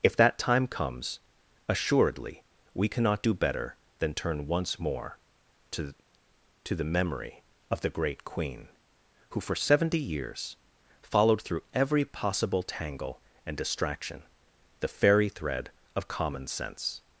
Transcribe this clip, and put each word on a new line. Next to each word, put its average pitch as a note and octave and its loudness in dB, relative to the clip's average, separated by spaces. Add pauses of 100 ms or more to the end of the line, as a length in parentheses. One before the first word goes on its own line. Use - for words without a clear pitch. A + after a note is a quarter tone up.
If - 6
that A#2 6
time B2+ 2
comes, B1+ -6 (500)
assuredly F#2 2 (300)
we G2+ 2
cannot G#2+ 2
do A2+ 4
better C2 -2 (240)
than D#2 0
turn D2 -2
once F2 -2
more C#2 -4 (520)
to C#2+ -6 (720)
to - -2
the D#2+ -2
memory D2+ -2 (260)
of F#2+ -2
the F#2+ -2
great D2+ -2
Queen C2+ -6 (600)
who - -4
for F#2+ -2
seventy D#3+ 4
years D2 -6 (440)
followed A2 4
through E2 -4 (120)
every C#3+ 2
possible F#2+ -2
tangle C2+ -8 (240)
and D#2 -4
distraction - -4 (560)
the - -2
fairy G#2 4
thread C2+ -6 (260)
of G2 -4
common C2+ -4
sense. - -8 (180)